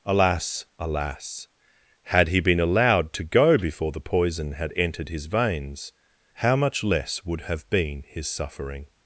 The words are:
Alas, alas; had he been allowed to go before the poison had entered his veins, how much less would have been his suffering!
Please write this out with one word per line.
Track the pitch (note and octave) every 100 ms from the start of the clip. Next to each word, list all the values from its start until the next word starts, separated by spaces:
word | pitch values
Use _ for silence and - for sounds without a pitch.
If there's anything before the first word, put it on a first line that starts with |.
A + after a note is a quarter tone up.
Alas, | - G2 F#2 F2 - - - -
alas; | D#2+ D2+ D2 C2+ - - - _ _ _ _ _
had | - F2+ E2+
he | F#2
been | F2 F2
allowed | E2+ G2 B2 G2 D#2+
to | -
go | D#2+ A#2 D3+
before | C#3 E2+ - D#2
the | D2+
poison | - F#2 F2 E2 D2+
had | D2 D#2
entered | - F2 E2 D#2
his | E2 D2+
veins, | G#2+ A#2+ D#2+ C#2 C#2+ - _ _ _ _
how | - A2+
much | C3+ C#3+ -
less | G#2+ E2 - -
would | E2+ D#2+
have | - E2 _
been | G2+ D#2 C#2+ -
his | - D#2
suffering! | - D2 - C#2 C#2 C#2+ _